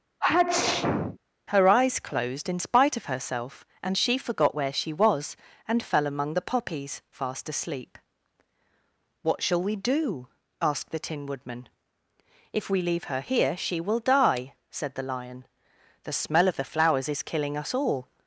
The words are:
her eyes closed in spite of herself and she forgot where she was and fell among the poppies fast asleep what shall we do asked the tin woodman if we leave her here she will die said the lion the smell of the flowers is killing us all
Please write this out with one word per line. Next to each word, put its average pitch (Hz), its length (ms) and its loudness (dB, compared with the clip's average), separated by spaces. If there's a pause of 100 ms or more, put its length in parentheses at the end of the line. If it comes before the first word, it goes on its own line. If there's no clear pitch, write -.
(1500)
her 196 180 6
eyes 254 320 4
closed 127 480 -4
in 180 120 -2
spite 269 360 4
of - 120 -6
herself 131 580 -6 (180)
and 185 140 -2
she 247 220 0
forgot - 360 2
where 139 200 -2
she - 200 -4
was 156 440 2 (320)
and 233 120 2
fell 151 280 2
among 147 260 -2
the 180 80 2
poppies 147 680 -4
fast - 400 -6
asleep - 520 -8 (1200)
what - 220 0
shall 175 180 0
we 208 140 -2
do 220 500 -2 (340)
asked - 300 -2
the 160 80 -4
tin 147 280 -8
woodman 127 420 -10 (840)
if - 160 -4
we 190 140 2
leave 175 220 0
her 131 160 -2
here 180 360 0
she 170 240 -4
will 208 200 -2
die 190 540 2 (180)
said 139 240 -6
the 131 100 -4
lion 127 400 -8 (560)
the 147 100 -8
smell 170 360 2
of 175 100 2
the - 160 -4
flowers 156 380 2
is 147 140 -4
killing 147 340 -2
us 147 180 -4
all 196 320 -2 (200)